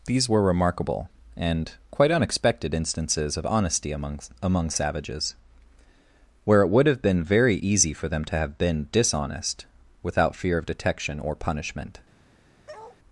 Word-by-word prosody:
These 125 +1 +2
were 110 -2 +4
remarkable 90 -2 0 0.3
and 85 -1 -2 0.2
quite 145 +2 +4
unexpected 120 - +1
instances 80 -2 -1
of - - -6
honesty 95 -8 0
among 70 0 -7 0.2
among 90 -4 0
savages, - - -3 1.1
where 105 -1 +6
it - - +3
would 130 +8 +6
have 145 -5 +2
been 95 -4 +2
very 110 +10 +4
easy 95 -5 +4
for - - -6
them 75 -1 -3
to 85 - -4
have 80 -2 -3
been 80 -5 -1
dishonest 110 -11 0 0.4
without - - +1
fear 90 -2 -1
of 80 - -5
detection 75 +1 -4
or 75 0 -5
punishment. 75 -3 -7
85 Hz, 140 wpm, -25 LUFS, 75-105 Hz, 1.1 s, where